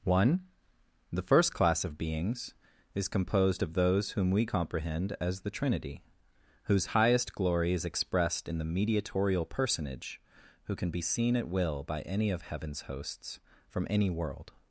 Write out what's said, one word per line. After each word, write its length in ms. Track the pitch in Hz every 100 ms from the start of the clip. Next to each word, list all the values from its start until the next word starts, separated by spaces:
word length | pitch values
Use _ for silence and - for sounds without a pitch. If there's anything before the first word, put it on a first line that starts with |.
One, 440 | - 92 107 185 - _ _ _ _ _ _
The 80 | -
first 320 | - 143 175
class 320 | - 87 82
of 120 | 82 76
beings 580 | 80 78 90 123 - _ _ _ _
is 120 | 101 98
composed 540 | 98 90 98 95 92
of 140 | 80
those 360 | 85 90 95 101
whom 200 | - 92
we 160 | 98 117
comprehend 680 | 92 85 82 80 80 95 -
as 200 | 87 92
the 100 | 104
Trinity, 500 | - 143 87 69 71 _ _ _ _ _ _
whose 340 | - 101 - 110
highest 380 | 117 123 -
glory 380 | - 92 87 85
is 120 | 90
expressed 640 | 85 - - 92 85 - -
in 80 | 80
the 80 |
Mediatorial 800 | 80 90 104 107 - 95 98 92
personage 760 | 82 - 135 - 71 64 - - _ - - _
who 120 | -
can 140 | 98 90
be 120 | 87
seen 340 | - - 117
at 120 | 120 -
will 360 | 92 87 71
by 180 | 71 78
any 300 | - 101 107
of 100 | 87
Heaven's 400 | - 78 78 73 -
hosts 500 | 67 73 - - - _ _ _
from 160 | 95 87
any 180 | 104 98
world. 440 | 82 78 69 - - _